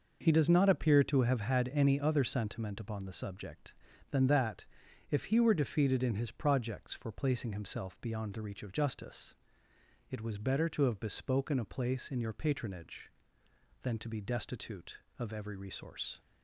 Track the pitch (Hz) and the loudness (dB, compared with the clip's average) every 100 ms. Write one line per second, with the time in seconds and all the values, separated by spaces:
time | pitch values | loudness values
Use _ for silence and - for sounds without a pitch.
0 | _ _ 170 156 147 170 196 165 156 147 | _ _ 4 4 6 6 6 4 6 6
1 | 139 139 123 127 104 127 123 147 139 139 | 6 4 4 2 2 0 2 2 4 4
2 | 147 151 127 127 110 - 110 98 104 104 | 2 2 0 0 -2 -4 -6 -6 -6 -6
3 | 95 - 107 95 90 73 - - - - | -6 -6 -8 -8 -12 -12 -20 -20 -20 -20
4 | - 135 131 143 113 95 - - - - | -4 2 4 4 2 -4 -18 -20 -20 -20
5 | - 143 - 226 233 170 143 - 139 127 | -4 -4 2 4 6 4 0 2 2 4
6 | 123 104 117 - 147 139 113 104 - - | 2 0 -4 -2 2 2 0 -8 -10 -8
7 | 117 - 135 123 120 104 104 120 95 - | -8 -2 0 0 -2 -4 -4 -6 -6 -8
8 | 117 110 110 104 107 98 101 120 143 - | -6 -4 -4 -6 -8 -8 -6 -2 -2 -2
9 | - - - _ _ _ _ _ _ _ | -12 -14 -16 _ _ _ _ _ _ _
10 | _ 120 113 101 110 135 160 - 135 110 | _ -6 -4 -2 -2 0 0 2 0 2
11 | 107 - - 135 - 135 110 - 127 131 | -4 -6 0 0 2 -2 -2 -4 -2 -2
12 | - 127 113 - 156 139 107 90 - - | -2 -2 -2 -2 -2 -2 -4 -8 -12 -16
13 | - _ _ _ _ _ _ _ 127 113 | -18 _ _ _ _ _ _ _ -4 -4
14 | 120 110 101 120 - 120 - 98 - - | -4 -6 -4 -4 -4 -8 -8 -10 -12 -20
15 | _ - 113 107 104 98 98 - 95 - | _ -8 -6 -4 -6 -8 -8 -8 -10 -10
16 | - - _ _ | -10 -10 _ _